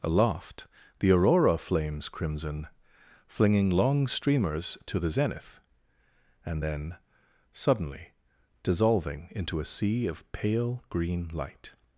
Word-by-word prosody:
Aloft, - - +1 0.3
the 95 - +5
Aurora 95 - +6
flames 75 -2 -2
crimson, 75 0 -5 0.6
flinging 105 -2 +4
long 130 +10 +3
streamers 100 - 0
to - - -2
the 85 - -1
zenith, 75 - -2 0.9
and 80 -2 -4
then 75 +2 -5 0.6
suddenly 70 -1 -1 0.5
dissolving 90 -6 +1
into 85 -6 -4
a 75 - -4
sea 110 +6 0
of - - -8
pale 120 +4 -1
green 85 0 -3
light. 80 0 -9
85 Hz, 110 wpm, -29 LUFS, 80-110 Hz, 0.9 s, Aurora